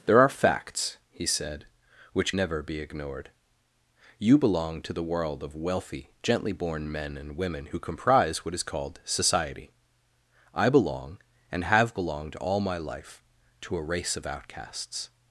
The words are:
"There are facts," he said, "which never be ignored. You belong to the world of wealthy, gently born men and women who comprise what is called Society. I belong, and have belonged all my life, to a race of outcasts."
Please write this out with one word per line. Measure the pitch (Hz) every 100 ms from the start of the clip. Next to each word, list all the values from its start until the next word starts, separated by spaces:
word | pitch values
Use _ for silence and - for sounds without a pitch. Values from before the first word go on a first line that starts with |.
| -
"There | 110
are | 135
facts," | - 95 73 - - - - _
he | - 87
said, | - 76 73 - _ _ - -
"which | 92 92 95
never | 92 80
be | 73 78
ignored. | 76 78 71 67 - _ _ _ _ _ _ _ - _
You | 101 147
belong | 127 87 82 80
to | -
the | 87
world | 85 85 82 71
of | 76 78
wealthy, | 85 95 - - - _
gently | - 117 -
born | 87 87 78 76
men | 76 73 71
and | 73 73
women | 92 76 71
who | 85
comprise | - 82 - 131 82 80 -
what |
is | 87
called | - 78 71 -
Society. | - - - 87 78 - - _ _ _ _ _ _ _ _
I | - 110
belong, | 139 85 67 67 92 _ _ _
and | 90
have | 87 107 117 -
belonged | 85 73 76 -
all | 80 101
my | 98 87
life, | 76 71 - - _ _ _ _
to | - 90
a |
race | 76 87 - -
of | 73
outcasts." | 71 - - 55 - - - - _ _